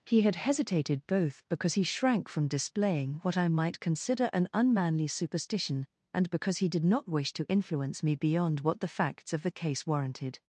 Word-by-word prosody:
He 225 -2 +5
had 210 -3 +4
hesitated 170 - 0
both 180 -8 0
because 170 0 0
he 200 - +4
shrank 235 +5 +2
from 150 -3 -1
displaying 145 0 -1
what 180 0 -1
I 180 -1 +3
might 165 0 +1
consider 240 +10 0
an 180 -1 +2
unmanly 190 -10 +3
superstition, 160 -3 -2 0.3
and 180 -1 +1
because 175 +2 -1
he 190 - +2
did 170 -1 -1
not 210 +8 +3
wish 150 -4 -1
to 155 - -4
influence 170 -9 -1
me 150 -1 +2
beyond 160 +1 +1
what 155 +3 0
the 185 - -2
facts 165 -2 -3
of 165 -2 -2
the 180 - 0
case 155 -5 -4
warranted. 135 -3 -3
170 Hz, 185 wpm, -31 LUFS, 150-190 Hz, 0.3 s, He